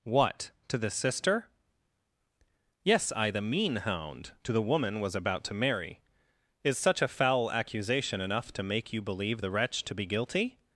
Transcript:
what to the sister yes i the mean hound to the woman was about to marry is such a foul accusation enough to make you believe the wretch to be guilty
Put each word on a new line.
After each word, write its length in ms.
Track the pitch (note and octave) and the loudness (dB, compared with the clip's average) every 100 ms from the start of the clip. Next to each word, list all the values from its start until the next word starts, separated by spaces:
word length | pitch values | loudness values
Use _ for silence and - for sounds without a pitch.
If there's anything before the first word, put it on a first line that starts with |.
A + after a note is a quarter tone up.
what 480 | A2+ B2+ A#2+ - - _ - | 4 4 4 2 -12 _ -6
to 100 | B2+ | -2
the 120 | G#2+ | -2
sister 600 | - C3 - F#3+ G#3+ - _ _ _ _ _ _ _ _ _ _ _ _ _ | 0 -2 0 2 0 -2 _ _ _ _ _ _ _ _ _ _ _ _ _
yes 280 | F#3 A3+ - | 4 4 2
i 160 | A2 G#2+ | 0 0
the 120 | G2+ | 0
mean 340 | G#2+ D#3 G#3+ A2 | 0 0 0 0
hound 560 | G#2+ F2 D#2 B1+ - - | -2 -2 -4 -10 -14 -10
to 80 | - | 0
the 100 | A2+ | 0
woman 380 | G#2+ D#3 A2 G#2 | 2 2 0 0
was 140 | G2+ | -2
about 300 | F#2+ F2+ F#2 | 0 -2 -2
to 100 | - | -4
marry 460 | G2+ C3 G#2+ D#2+ - _ _ _ _ _ _ | -2 0 0 -6 -12 _ _ _ _ _ _
is 140 | C#3+ C3 | -2 2
such 240 | F#3+ F#3 | 2 4
a 60 | C#3+ | 0
foul 440 | - C3 C3 A2+ | 2 4 4 2
accusation 720 | A#2 A2+ A2 G#2 C3+ - G2 | -2 -2 -4 0 -2 0 -4
enough 320 | F#2+ G#2+ - | -2 -2 -4
to 100 | - | -6
make 300 | G2 A2 - | -2 -2 -2
you 80 | A2 | -6
believe 420 | G#2 F#2+ G#2 A2+ | -4 -2 -2 -2
the 100 | G2 | -2
wretch 320 | G2+ B2 - | 0 0 -4
to 100 | - | -6
be 100 | G#2 | -6
guilty 540 | F#2 G#2 B2 F#3 B3 _ _ | -2 -2 0 0 -2 _ _